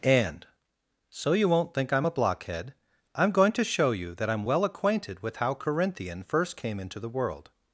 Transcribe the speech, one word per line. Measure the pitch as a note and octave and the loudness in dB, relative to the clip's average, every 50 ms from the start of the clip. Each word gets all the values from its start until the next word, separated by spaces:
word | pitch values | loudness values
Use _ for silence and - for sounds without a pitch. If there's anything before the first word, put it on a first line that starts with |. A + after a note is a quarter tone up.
| - | 4
And, | C3 C3+ B2+ G#2+ E2 D2+ - - - _ _ _ _ _ _ _ _ _ _ _ _ | 6 4 4 4 0 -4 -10 -18 -20 _ _ _ _ _ _ _ _ _ _ _ _
so | - - - C#3+ E3+ | -14 -4 0 2 2
you | G#3+ G#3+ | 4 4
won't | F3+ E3+ E3 E3+ - - | 4 4 2 2 0 -2
think | C3+ C3+ B2+ C#3 | -4 -2 0 0
I'm | C3+ C#3+ | 2 2
a | E3 | 0
blockhead, | - - A#2+ G2 F2+ - - - F2 E2 F2 C3 - _ _ _ _ _ _ _ _ | 0 2 2 2 0 -2 -6 -8 -6 -6 -6 -10 -14 _ _ _ _ _ _ _ _
I'm | - E3+ G#3 | 0 0 2
going | F#3+ G3 F#3+ G#3 A3+ | 6 4 4 4 4
to | - A3 | 0 -2
show | - - - D#3 C3 | -2 2 2 2 2
you | A2 F#2+ F2 E2+ E2+ | 2 0 -4 -6 -4
that | - A2 G#2 | -4 -2 -2
I'm | A2+ G#2+ | 0 -2
well | G#2 A2+ C3+ E3+ | 0 0 0 0
acquainted | G3+ F#3+ - - - G3 A3 G#3+ - - F#2+ - | 0 -2 -2 -2 0 0 0 0 -4 -8 -12 -8
with | - A2 - | -8 -8 -4
how | - B2 B2+ C3+ | -2 -2 -2 -2
Corinthian | - - D3+ D3 D#3+ F3+ G3+ F2+ - F#2 F2+ F2 F2+ | -2 -2 -2 0 0 0 -2 -2 -6 -8 -8 -8 -10
first | F#2 - - D#3 F3 E3+ - | -6 -2 0 0 0 -2 -6
came | - - A2+ G#2+ G2 | -6 -6 -4 -4 -4
into | F#2 F2+ - G#2+ | -6 -8 -8 -8
the | G2+ A#2 | -10 -6
world. | A#2 C3 B2+ G#2 D2+ D2 D2 - _ _ _ _ | -4 -2 -2 -2 -4 -8 -14 -20 _ _ _ _